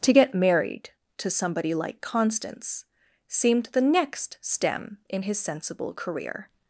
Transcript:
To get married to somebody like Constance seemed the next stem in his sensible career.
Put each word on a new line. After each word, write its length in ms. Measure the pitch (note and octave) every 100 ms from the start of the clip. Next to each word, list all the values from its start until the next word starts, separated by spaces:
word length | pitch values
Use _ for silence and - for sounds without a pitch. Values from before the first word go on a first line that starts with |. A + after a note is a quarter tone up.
To 120 | -
get 220 | C4 C4
married 560 | F#3 F#3 E3+ - - - _ _ -
to 120 | G3
somebody 440 | - F3+ E3 E3
like 260 | D#3+ - -
Constance 840 | - A3+ A3 A3 - - - - - _ _ _ _
seemed 380 | - A#3+ A#3+ A#3+
the 80 | C4
next 560 | C4 F4 D4+ - - -
stem 580 | - - D#3+ - - G3+ _
in 140 | F#3+
his 180 | F#3+ G3+
sensible 540 | - D#3 - E3 -
career. 580 | - - E3 - - G3+ _